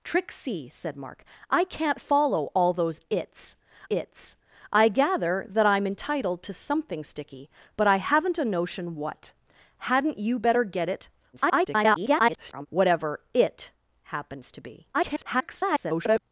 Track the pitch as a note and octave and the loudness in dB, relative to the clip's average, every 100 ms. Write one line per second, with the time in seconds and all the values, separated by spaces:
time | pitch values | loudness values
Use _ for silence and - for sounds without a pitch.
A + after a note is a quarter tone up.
0 | - F#4 F#4 - C#4 F3+ B2 - E3 C#3 | 0 -2 -2 -10 -6 -6 -6 -6 -4 -6
1 | C3+ - - - - C#4 F#4 - D4+ C#4+ | -12 -14 -20 -20 0 0 0 -2 -2 -2
2 | - C#4+ D4 F3+ C#3+ F#3+ F3+ F3 E3 D#3 | 0 2 4 0 0 2 2 2 -2 -2
3 | _ G3 - - - - _ - - F#3+ | _ -4 -4 -12 -12 -12 _ -20 -4 -4
4 | - - - - _ - - G#3+ A3 G#3 | -4 -14 -18 -18 _ -20 0 4 4 4
5 | D4+ F4 E3+ F#3+ - G3+ G#3 G3+ G3 G3 | 2 2 0 -2 -2 2 4 4 0 -4
6 | - D4 G3 F3 - G3 - D4+ - D#3 | -4 -2 -2 -4 -6 -6 -2 -2 -2 -10
7 | D3+ - C#3+ C3+ C#3+ _ - - G#3 G3 | -8 -10 -12 -16 -18 _ -16 0 4 4
8 | F3+ D4+ F4+ F4 B3 F3+ F3 - F3 D#3+ | 2 2 2 0 0 0 -2 -6 -8 -6
9 | D3 - - _ _ _ _ _ - C4 | -8 -8 -18 _ _ _ _ _ 0 0
10 | D4 - G#3+ B3 A3+ A#3+ A3 F3 E3+ F#3 | 0 -2 -2 0 2 2 0 -2 -4 -4
11 | - _ _ - D4 C#4+ F4+ G#3+ G#3+ G3+ | -10 _ _ -2 2 2 2 2 4 2
12 | A3+ D4 A#3 E3 - C3+ D3 F3 F#3 E3+ | 2 4 4 0 -10 -12 -4 2 4 4
13 | D#3 D3 _ B3+ F#3 - - _ _ _ | 0 -6 _ 2 2 0 -14 _ _ _
14 | - D3+ C#3+ C#3+ - - C3+ - _ C#4+ | -10 -10 -8 -12 -12 -14 -16 -18 _ -4
15 | F4 D4 - A#3 - - G4 D#4+ D#3+ E3 | -2 -4 -2 -2 -2 -4 0 0 0 -2
16 | F#3 A3 _ | 2 0 _